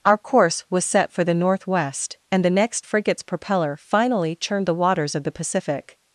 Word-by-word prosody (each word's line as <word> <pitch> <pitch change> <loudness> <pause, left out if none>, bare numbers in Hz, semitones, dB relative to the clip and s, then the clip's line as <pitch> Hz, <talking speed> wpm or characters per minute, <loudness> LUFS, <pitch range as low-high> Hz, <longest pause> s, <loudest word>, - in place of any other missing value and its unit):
Our 205 +2 +6
course 220 - +3
was 185 -1 0
set 200 0 +2
for 180 - 0
the 170 0 +1
northwest, 180 -5 -1
and 190 -1 +3
the 180 - +4
next 200 +6 +1
frigate's 215 -1 -1
propeller 180 -4 -2
finally 205 -2 0
churned 195 +1 -3
the 170 -1 +1
waters 175 -5 +1
of 150 - -4
the 155 - -4
Pacific. 160 -2 -5
180 Hz, 185 wpm, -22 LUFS, 165-200 Hz, -, Our